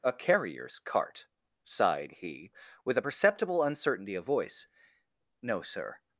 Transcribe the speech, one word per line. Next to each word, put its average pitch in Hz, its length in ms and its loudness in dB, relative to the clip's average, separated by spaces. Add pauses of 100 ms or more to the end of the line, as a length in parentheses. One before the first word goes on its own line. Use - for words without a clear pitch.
'A 127 100 2
carrier's 82 640 0
cart?' - 480 -2 (380)
sighed 76 460 2
he, 80 420 -12 (320)
with 127 120 2
a 123 60 2
perceptible 180 640 2
uncertainty 104 500 -2
of 87 120 -6
voice. - 420 -2 (760)
'No, 107 200 -2
sir. - 400 -8 (180)